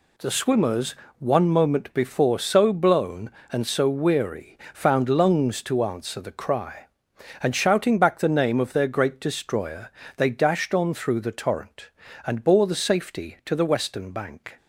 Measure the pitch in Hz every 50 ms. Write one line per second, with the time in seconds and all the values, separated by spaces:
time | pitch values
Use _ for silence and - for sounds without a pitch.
0 | _ _ _ _ - 131 - - - 247 269 233 165 120 110 117 131 - - -
1 | - - _ _ 143 120 135 165 180 170 165 165 165 147 143 143 - - _ 135
2 | 127 - - - 147 123 117 107 - - - 190 202 220 202 170 165 185 180 156
3 | 104 90 87 90 104 - _ - - _ - 120 113 - - - 139 135 139 139
4 | 151 170 165 147 113 90 78 80 - - - _ - - - - - 156 135 131
5 | 127 120 135 151 175 190 180 156 139 123 110 - - - 135 120 117 104 90 90
6 | - - - 104 92 92 - - - - 139 120 90 - - - - _ _ _
7 | _ _ _ _ - - - - - 131 127 - - 185 196 214 - 247 233 190
8 | 180 165 - - - 160 156 151 135 117 117 127 127 120 - 143 143 135 127 139
9 | 135 135 135 - - 151 - - - - - 110 90 80 78 95 113 - _ -
10 | - - - - 131 135 120 - 151 151 170 - - - - 180 175 170 160 -
11 | - - 120 117 113 120 - - - 131 107 78 - - _ - - - _ _
12 | - - - - - - 120 113 113 160 185 214 208 185 175 - - - 196 180
13 | - - - - 85 85 - _ _ - 160 147 170 151 151 - - - - 104
14 | 92 92 90 110 104 90 71 - _ - - _ _